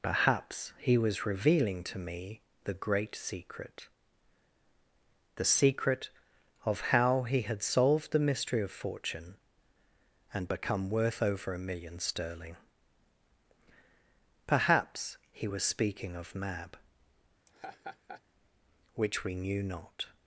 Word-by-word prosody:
Perhaps - - +1
he 125 -1 +5
was 110 -3 0
revealing 105 - +3
to 95 - -6
me 90 +4 -9 0.2
the 100 - -2
great 100 +2 -1
secret - - -9 1.5
the - - -2
secret 135 -1 +5 0.6
of - - 0
how 125 +2 +5
he 130 +2 +1
had 105 -2 -4
solved 145 +5 +4
the 155 - +4
mystery 140 -5 +1
of 100 - -3
fortune 85 -1 -7 1.0
and 90 - -4
become 95 +1 -2
worth 115 +2 +1
over 100 -2 -1
a 90 - -6
million 85 -2 -8
sterling 85 -1 -4 1.9
perhaps - - +3
he - - -6
was 100 -1 -3
speaking 100 -5 0
of 85 +3 -11
Mab. 95 -3 -7 2.2
Which 105 -2 -1
we 95 -3 -4
knew 95 +2 -3
not. 90 -4 -7
100 Hz, 110 wpm, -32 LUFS, 90-115 Hz, 2.2 s, he